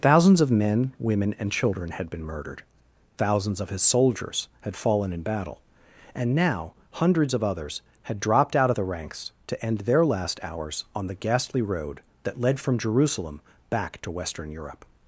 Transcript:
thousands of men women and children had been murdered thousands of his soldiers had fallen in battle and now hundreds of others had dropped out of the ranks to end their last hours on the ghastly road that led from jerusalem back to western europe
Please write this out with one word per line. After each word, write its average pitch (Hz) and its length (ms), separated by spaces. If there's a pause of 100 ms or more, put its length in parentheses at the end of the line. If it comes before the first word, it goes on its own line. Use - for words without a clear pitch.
thousands 170 400
of 143 80
men 110 480
women 104 400
and 101 140
children 92 400
had 82 180
been 82 140
murdered 76 400 (560)
thousands 104 420
of 98 80
his 98 140
soldiers - 640 (140)
had 101 140
fallen 101 380
in 85 80
battle 95 400 (540)
and 123 180
now 131 400 (200)
hundreds 160 420
of 110 80
others 85 400 (200)
had 107 160
dropped 120 360
out 131 160
of 120 60
the 101 100
ranks 82 480 (140)
to - 180
end 113 140
their 123 260
last 95 360
hours 82 440 (100)
on 98 120
the 95 120
ghastly 123 420
road 80 380 (240)
that 196 160
led 127 220
from 123 180
jerusalem 107 600 (280)
back 104 340
to - 80
western 82 400
europe 76 340 (240)